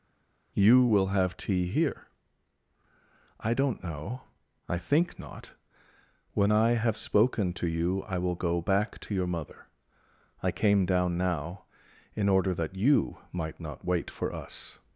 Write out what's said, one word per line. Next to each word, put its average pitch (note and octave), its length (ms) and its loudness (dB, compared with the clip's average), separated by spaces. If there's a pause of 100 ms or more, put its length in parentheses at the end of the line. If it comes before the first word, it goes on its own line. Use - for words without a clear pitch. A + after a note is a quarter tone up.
(560)
"You A#2+ 300 6
will G#2 220 4
have F#2+ 320 0
tea F2+ 300 0
here?" B2+ 400 -2 (1300)
"I A2+ 140 0
don't C3+ 280 0
know. E2+ 420 -6 (440)
I F2+ 100 -2
think E3 400 0
not. - 360 -12 (800)
When G#2 180 2
I A2 200 4
have A2+ 260 0
spoken G2+ 560 0
to F2 140 -2
you E2+ 340 0
I F#2+ 160 -4
will F2+ 180 0
go E2+ 240 0
back G2 400 -2
to - 140 -6
your F#2 140 0
mother. E2+ 400 -6 (720)
I F#2 100 0
came G2+ 320 2
down F2+ 320 0
now F2 480 -4 (500)
in G2+ 140 0
order F#2+ 240 2
that E2 240 -4
you F#2+ 400 2 (160)
might D#2+ 300 -6
not D#2 240 -8
wait F2 240 0
for - 200 -4
us." - 500 -10 (160)